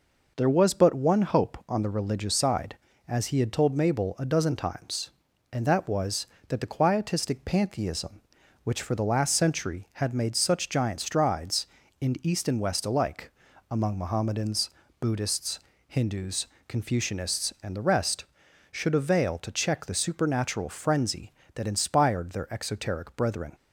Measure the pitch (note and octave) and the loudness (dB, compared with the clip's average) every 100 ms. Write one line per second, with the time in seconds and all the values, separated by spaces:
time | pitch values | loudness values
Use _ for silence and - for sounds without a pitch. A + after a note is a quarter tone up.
0 | _ _ _ - C3 D3 F#3+ - F3+ C3+ | _ _ _ 0 4 6 4 6 6 6
1 | C#3 G3+ G3 D3+ G2 - - A#2+ G#2+ G#2+ | 2 4 4 4 2 -4 -4 -2 0 0
2 | G2+ G#2+ G#2 - C#3 F#2+ E2 - _ _ | 0 -2 0 0 2 0 -4 -14 _ _
3 | - A#2+ - C#3 A#2 - D3+ C#3 E3 C3 | -4 -4 0 0 2 4 2 4 2 2
4 | F#2+ - C3 D#3+ D#3 A#2+ F2+ - - - | -2 -2 0 2 2 -2 -4 -6 -10 -8
5 | - _ _ _ _ A#2+ A#2+ F3+ - G2+ | -8 _ _ _ _ -2 2 2 2 0
6 | F#2+ - - _ _ A#2+ - - D#3+ G3+ | 0 -4 -8 _ _ -4 -4 2 2 2
7 | G#3 E3 - B2+ - F#3 G3 - G2 E2+ | 0 -4 -2 -4 0 0 0 -2 -4 -4
8 | - G2+ _ _ _ _ - A2+ - A#2+ | -8 -14 _ _ _ _ -4 -4 -2 0
9 | G#2 A#2+ C#3+ - E3 - F#2+ E2+ - - | 2 2 2 4 2 2 -6 -8 -12 -4
10 | C3+ B2 A#2 A#2 - F3+ - C#3+ A#2+ - | -2 0 -2 0 0 0 0 0 0 -2
11 | - D#3 D3 E2 F#2 - - - _ _ | -2 2 2 0 -2 -4 -4 -18 _ _
12 | C3 B2 E3 F3 - A#2+ G2+ F#2 G#2 C3+ | -2 0 -2 -2 0 0 0 -2 0 0
13 | A2 - - _ _ - _ A2+ G#2+ G2+ | 0 -4 -18 _ _ -20 _ -2 0 0
14 | F2+ A2 A2 G#2+ G#2+ G#2+ - _ _ _ | -2 0 0 -2 -2 -2 -6 _ _ _
15 | A#2 G#2+ G#2 - - - _ _ _ C#3 | -2 -2 -2 -4 -6 -10 _ _ _ -2
16 | A2+ G2 F#2 F#2 - _ - A#2 - A#2+ | 0 -2 -6 -6 -8 _ -6 -6 -2 -2
17 | - F#2+ F2+ - - - G#2 F#2+ C3+ E3 | -2 -4 -4 -4 -4 -8 -10 -4 0 2
18 | - - - _ _ _ _ - E3 D3+ | 0 -6 -10 _ _ _ _ -4 0 0
19 | C#3 F#3 A2 E2+ - - - D#3+ - - | 2 2 2 -2 -6 -2 -2 -2 -2 -2
20 | - D#3+ D#3 B2+ B2+ - F2 - - D3+ | -2 0 0 2 0 -2 -6 -2 2 2
21 | A2+ - G2+ _ _ - G#2+ G#2 - D3 | 2 -2 -10 _ _ -6 -2 -2 2 4
22 | C#3+ F#2+ F2 F#2+ - G#2+ - G#2+ - E2 | 4 2 -4 -6 -6 -8 -6 -4 -2 -4
23 | E2 - A#2 F2+ D#2 - _ | -6 -2 -2 0 -10 -12 _